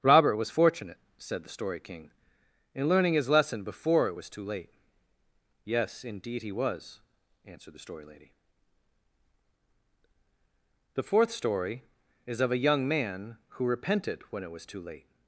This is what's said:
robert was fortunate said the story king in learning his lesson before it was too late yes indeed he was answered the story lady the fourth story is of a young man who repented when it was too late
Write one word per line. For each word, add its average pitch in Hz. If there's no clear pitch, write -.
robert 139
was 107
fortunate 160
said 90
the -
story 92
king 82
in 135
learning 180
his 139
lesson 143
before 139
it 90
was -
too 104
late 98
yes 117
indeed 113
he 104
was 107
answered 85
the 76
story 78
lady 73
the 131
fourth 226
story 104
is 120
of 127
a 127
young 135
man 113
who -
repented 123
when 101
it 87
was 82
too 101
late 82